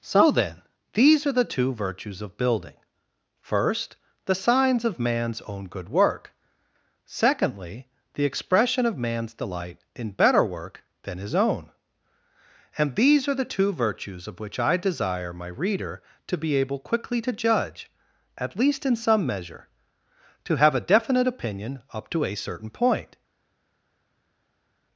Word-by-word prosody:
So, - - +6
then, - - -1 0.3
these 290 +6 +6
are - - +3
the 250 -2 +3
two 130 - -1
virtues 100 -1 -6
of 100 -1 -11
building: 120 -2 -1 0.6
first, - - -1 0.3
the 190 - +2
signs 245 +5 +3
of 230 -7 -1
man's 115 -2 -1
own 100 -2 -9
good 90 -1 -10
work; - - +2 0.7
secondly, 100 +7 -1 0.3
the 145 - +1
expression 235 - +2
of 225 - -2
man's 115 -2 -4
delight 90 -3 -7 0.2
in 115 -3 -6
better 100 - +5
work - - -8 0.2
than 90 - -7
his 100 +2 -6
own. - - +1 1.1
And 150 -4 0
these 285 +2 +5
are 280 - +1
the 265 -1 -3
two 195 +1 +1
virtues 100 - -4
of - - -13
which 105 -1 -8
I 125 +9 +3
desire 95 - -2
my 90 0 -10
reader 180 - -4 0.3
to 180 - -2
be 155 -2 -1
able 135 0 0
quickly 235 - -2
to 250 +2 -2
judge, 225 0 -1 0.5
at - - -5
least 275 +2 +1
in 250 -3 +3
some 220 -5 +2
measure; 90 -9 -6 0.8
to - - 0
have 150 -2 +6
a 125 - -1
definite 235 +6 +4
opinion 120 - -4
up 110 - -9
to 165 -3 0
a 100 - -3
certain 110 +1 -7
point. 245 - 0
135 Hz, 150 wpm, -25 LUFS, -, 1.1 s, So